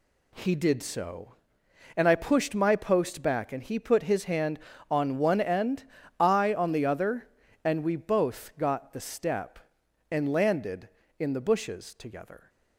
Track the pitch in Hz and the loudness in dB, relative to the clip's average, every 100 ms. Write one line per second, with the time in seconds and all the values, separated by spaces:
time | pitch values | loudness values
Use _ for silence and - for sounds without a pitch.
0 | _ _ _ - 185 165 165 131 - - | _ _ _ -6 -2 2 2 0 -4 -8
1 | 87 90 92 _ _ _ _ _ - - | -8 -10 -16 _ _ _ _ _ -10 2
2 | 170 165 - 285 - 202 196 208 - 180 | 4 4 4 2 2 0 2 2 4 2
3 | 175 - 147 123 104 131 - 220 - 226 | 2 -4 -2 -2 -4 -10 -6 -8 2 2
4 | 156 196 - 165 156 151 - - - 147 | 2 -2 0 -2 -2 -4 -12 -20 -2 0
5 | 143 135 156 196 175 180 226 269 - - | 0 0 2 2 2 0 0 -4 -10 -20
6 | - _ 175 196 202 202 175 156 139 143 | -20 _ 4 4 2 0 0 2 0 0
7 | 196 240 - _ _ _ 160 160 156 165 | -2 -2 -10 _ _ _ -2 0 -2 -4
8 | - 214 139 - - - 147 135 - 135 | 0 2 2 -2 -16 -2 0 0 -6 -12
9 | - - 170 175 - - _ _ _ _ | -12 -6 -2 -2 -4 -14 _ _ _ _
10 | _ 151 143 151 214 170 101 92 - _ | _ -2 0 2 2 0 -4 -8 -12 _
11 | _ _ 147 131 139 214 - 90 - - | _ _ -4 -2 0 0 -2 -10 -14 -16
12 | 120 92 87 - _ _ _ | -16 -14 -18 -20 _ _ _